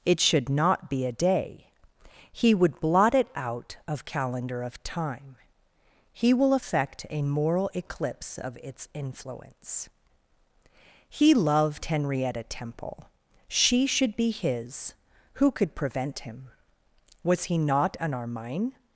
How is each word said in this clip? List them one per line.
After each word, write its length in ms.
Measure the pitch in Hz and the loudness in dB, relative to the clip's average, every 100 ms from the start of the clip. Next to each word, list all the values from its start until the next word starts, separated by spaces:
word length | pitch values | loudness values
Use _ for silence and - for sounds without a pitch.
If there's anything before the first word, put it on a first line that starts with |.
It 140 | - 175 | 2 2
should 300 | - 151 123 | 4 2 2
not 400 | 139 165 - - | 2 2 0 -2
be 160 | 135 | -4
a 60 | 127 | -4
day; 560 | 120 175 180 90 - _ _ _ _ - - - | 0 2 2 -2 -12 _ _ _ _ -20 -20 -20
he 220 | - 233 | 2 4
would 260 | 208 175 - | 6 4 2
blot 340 | 156 180 220 | 2 4 6
it 140 | 269 247 | 4 0
out 420 | 147 123 120 - - - | -4 -6 -8 -10 -16 -8
of 180 | 147 | -8
calendar 580 | - 151 127 127 127 123 | -6 -4 -2 -4 -4 -6
of 180 | 123 - | -6 -8
time; 540 | - 175 156 123 139 127 _ _ _ _ _ _ _ | -10 -6 -6 -6 -14 -20 _ _ _ _ _ _ _
he 200 | - 233 | 0 4
will 200 | 254 269 | 6 4
effect 520 | 269 - 156 139 - - | 2 2 -2 -2 -6 -8
a 120 | 151 | -4
moral 480 | 143 143 156 175 196 | 0 0 2 0 -2
eclipse 640 | 180 - - 143 - - - | -6 -8 -6 -6 -6 -14 -10
of 200 | 131 120 | -10 -10
its 240 | 135 - - | -16 -16 -14
influence. 960 | 151 135 123 135 120 131 _ - - - _ _ _ _ _ _ _ _ _ - _ _ | -10 -10 -10 -14 -14 -16 _ -10 -10 -10 _ _ _ _ _ _ _ _ _ -20 _ _
He 240 | - 302 | 4 6
loved 520 | 269 151 151 156 147 | 6 6 4 2 -2
Henrietta 580 | - 156 143 135 127 120 | -2 -2 0 -2 -2 -4
Temple. 680 | - - 120 - - - - _ _ _ _ | -10 -12 -12 -10 -12 -12 -20 _ _ _ _
She 380 | - - 247 | 0 2 4
should 300 | 269 - 262 | 2 0 0
be 160 | 208 233 | 0 -2
his. 600 | 214 160 120 117 - - - _ _ _ | 0 -2 -2 -8 -12 -14 -16 _ _ _
Who 180 | - 277 | 2 2
could 240 | - 180 | 2 -2
prevent 440 | - 139 135 135 - | -2 -4 -2 -6 -8
him? 300 | 127 117 127 _ _ _ _ _ _ _ | -12 -14 -18 _ _ _ _ _ _ _
Was 220 | 170 180 | 0 0
he 120 | - 170 | 0 0
not 400 | 147 139 165 - | 2 2 2 -2
an 140 | 160 | -4
Armine? 580 | 127 117 117 117 147 240 _ _ | -4 -6 -8 -6 -4 -4 _ _